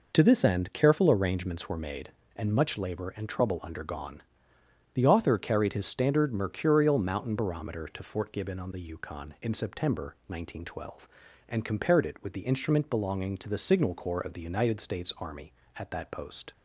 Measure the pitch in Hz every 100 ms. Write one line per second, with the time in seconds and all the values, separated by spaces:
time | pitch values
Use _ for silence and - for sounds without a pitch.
0 | _ - 165 254 117 90 90 - 151 156
1 | 185 107 95 92 90 85 - 82 76 71
2 | - _ _ - 107 107 151 - 92 87
3 | 92 - 107 - 117 90 82 78 78 76
4 | 69 73 _ _ _ _ _ _ _ -
5 | 131 208 170 107 - 107 101 101 - -
6 | 131 147 147 104 95 - 160 151 151 139
7 | 90 98 120 107 104 82 82 82 78 -
8 | - 107 104 101 92 92 92 92 82 80
9 | - 71 71 - 113 110 107 - 156 101
10 | 71 _ - 85 82 85 82 - 76 -
11 | - - - - _ 113 - 107 - 175
12 | 78 - 101 95 120 131 - 151 147 117
13 | 98 95 95 98 104 101 - 190 117 87
14 | 92 87 80 85 82 95 120 107 - 92
15 | 87 - 82 73 73 _ _ - - 82
16 | 80 - 71 - - _